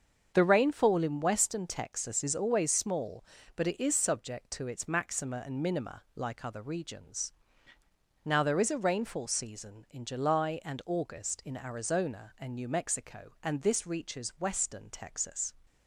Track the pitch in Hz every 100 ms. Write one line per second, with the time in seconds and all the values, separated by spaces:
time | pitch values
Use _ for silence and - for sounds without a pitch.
0 | _ _ _ 185 175 202 277 285 233 180
1 | 160 147 160 208 - 220 180 - - -
2 | - - 143 160 208 233 156 - 208 175
3 | 110 - - - - - 170 - 269 285
4 | - 139 - 123 _ - 127 117 - 170
5 | - - 135 123 139 131 165 170 101 -
6 | _ - 123 113 120 107 113 170 160 101
7 | 107 - - _ _ _ - - _ _
8 | _ _ 151 151 143 151 220 294 185 190
9 | 226 165 117 - 117 107 104 104 - 131
10 | 117 127 147 156 156 160 160 131 - 175
11 | - - - - 151 131 - 117 113 170
12 | 170 104 110 - 131 123 123 160 - -
13 | - 107 - _ 165 143 190 226 170 165
14 | - 139 120 - 185 185 - 101 107 -
15 | - - - - - - - _